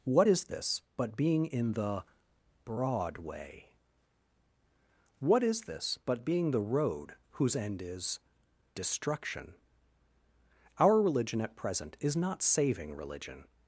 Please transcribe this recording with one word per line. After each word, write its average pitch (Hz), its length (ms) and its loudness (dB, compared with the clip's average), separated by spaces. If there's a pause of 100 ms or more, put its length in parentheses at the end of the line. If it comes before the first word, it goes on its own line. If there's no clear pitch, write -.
What 147 240 6
is 190 200 6
this - 360 -6 (140)
but 110 220 -2
being 160 280 2
in 120 280 0
the" 104 320 -2 (580)
broad 113 540 -2
way?" 76 580 -12 (1400)
What 208 240 4
is 226 200 0
this - 420 -8
but 123 180 -2
being 165 300 0
the 117 80 2
road 104 560 -2 (140)
whose 135 260 0
end 104 240 -4
is" 90 400 -8 (540)
destruction?" - 800 -6 (1200)
Our 214 240 8
religion 120 380 2
at 110 160 -4
present 90 420 -6
is 147 160 0
not 175 280 -2
saving 98 520 0
religion. 71 540 -10 (180)